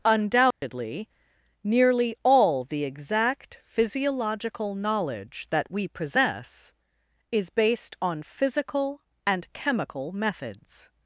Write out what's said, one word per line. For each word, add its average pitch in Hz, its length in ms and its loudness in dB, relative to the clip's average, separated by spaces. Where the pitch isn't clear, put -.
Undoubtedly 208 1040 2
nearly 240 600 2
all 202 400 6
the 147 200 -4
exact 208 840 -2
physiological 226 1040 -2
knowledge 196 760 -4
that 156 180 0
we 196 180 -4
possess - 880 -4
is 202 200 -2
based 226 500 0
on 165 220 -2
physical 277 760 -2
and 185 260 -2
chemical 165 580 -4
methods. 185 800 -6